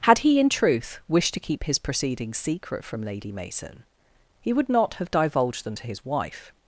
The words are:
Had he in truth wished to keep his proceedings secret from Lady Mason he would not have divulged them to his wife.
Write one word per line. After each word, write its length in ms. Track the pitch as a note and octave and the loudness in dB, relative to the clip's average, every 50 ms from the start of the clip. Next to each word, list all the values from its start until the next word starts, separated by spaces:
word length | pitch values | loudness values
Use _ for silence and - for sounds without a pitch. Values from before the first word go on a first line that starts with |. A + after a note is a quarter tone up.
Had 180 | - A#3 A#3 - | 8 6 6 6
he 200 | - D4+ C#4+ C#4 | 6 4 6 6
in 100 | C4+ C#4 | 4 4
truth 500 | - - A#3 F3+ C3 A2+ - - - - _ | 2 4 4 4 4 2 0 -8 -16 -16 _
wished 260 | - D#3 E3+ - - - | 2 2 2 2 2 -4
to 40 | - | -4
keep 240 | - - D#3 - - | -4 -4 -4 -2 0
his 160 | - C#3 - | -2 -2 -2
proceedings 580 | - - C3 - - C3+ B2+ - A#2+ A2 A2 | -2 -4 -4 -2 -2 -2 -4 -4 -6 -8 -8
secret 460 | - - D#3+ D#3 F3+ - - - - - | -6 -4 -4 -4 -4 -4 -8 -8 -8 -8
from 200 | - - A2 G#2+ | -8 -8 -6 -6
Lady 280 | G#2+ G2+ G2+ G2 G2+ | -6 -8 -8 -8 -8
Mason 520 | G2+ G2 F2+ F#2 - - - - - - - _ _ _ _ _ _ _ _ _ _ _ | -8 -8 -10 -8 -10 -10 -12 -12 -16 -18 -20 _ _ _ _ _ _ _ _ _ _ _
he 100 | - A3+ | -2 0
would 180 | A#3+ C#4 C#4+ - | 2 2 2 4
not 260 | B3 A#3 A3 - - | 4 2 2 2 -2
have 160 | - F3+ - | -8 -6 -2
divulged 520 | - E3 D#3 D#3 - C#3 B2+ B2 A#2+ - - | 2 2 2 2 2 2 0 0 -2 -6 -8
them 120 | A2+ A2 | -8 -10
to 120 | - - | -8 -8
his 180 | A#2+ G2+ - _ | -10 -10 -10 _
wife. 480 | B2+ D3 C#3 E2+ - - - - - _ _ _ | -4 -4 -4 -4 -6 -10 -16 -20 -20 _ _ _